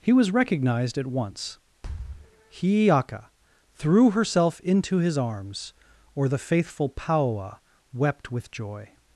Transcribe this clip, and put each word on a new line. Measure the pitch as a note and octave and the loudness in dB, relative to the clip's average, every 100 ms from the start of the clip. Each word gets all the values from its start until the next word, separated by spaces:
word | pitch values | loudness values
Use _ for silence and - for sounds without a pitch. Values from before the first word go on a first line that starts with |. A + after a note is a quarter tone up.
He | - | 4
was | B3+ G#3 | 4 4
recognized | A3 B3 E3 C3 A#2 B2 - | 2 0 0 0 0 -2 -4
at | C3 | -4
once. | C3 G#2 - - - _ _ - - - - - _ _ | -4 -6 -8 -14 -16 _ _ -12 -10 -12 -14 -18 _ _
Hiiaka | - F3+ G#3 G#3+ C#3+ - G2+ - _ _ _ _ _ | -4 0 2 4 4 0 -12 -16 _ _ _ _ _
threw | D3+ G3 B3 | 2 6 6
herself | G3+ G#3+ F3 E3+ - | 4 2 2 2 0
into | F3 G3 - F#3 | 0 0 2 0
his | E3+ C#3+ | 0 0
arms, | A#2+ G#2+ G2 G2+ - _ _ _ _ | -2 -6 -10 -14 -16 _ _ _ _
or | - C3+ | -4 -2
the | C#3 | -2
faithful | - E3+ E3 - C#3 | 0 0 0 -4 -6
Paoa | - - D#3 C3 G#2+ F#2+ - _ _ _ | -4 -2 0 0 -2 -8 -16 _ _ _
wept | B2 D3 - - | -2 -2 -2 -8
with | A#2+ - | -8 -8
joy. | - G#2 G#2 G#2 _ _ | -12 -12 -12 -16 _ _